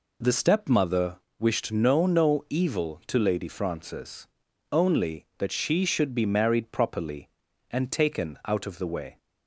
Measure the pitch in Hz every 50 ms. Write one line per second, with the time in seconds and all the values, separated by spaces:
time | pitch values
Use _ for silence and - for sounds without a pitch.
0 | _ _ _ _ 113 120 120 - - 175 180 214 - - 127 104 95 87 87 90
1 | 90 87 87 - _ _ _ _ 110 113 110 - - - 110 107 110 123 135 156
2 | 175 185 175 170 160 151 147 143 - _ 139 165 180 156 113 95 85 80 78 -
3 | _ - - 120 107 98 90 85 87 80 - - 104 92 85 80 - - - 71
4 | 64 - - - - _ _ _ _ _ _ _ _ _ - 160 180 185 175 123
5 | 90 80 80 78 _ _ _ _ 101 95 - - - - 156 175 190 175 - -
6 | 151 139 123 120 110 104 101 104 110 113 117 117 113 _ - - 120 - - -
7 | 85 78 76 73 - _ _ _ _ _ _ _ _ _ - 127 131 131 - -
8 | 156 151 - - 90 80 73 - - - 107 101 - 104 90 - 95 85 85 78
9 | 71 65 - _ _ _ _ _ _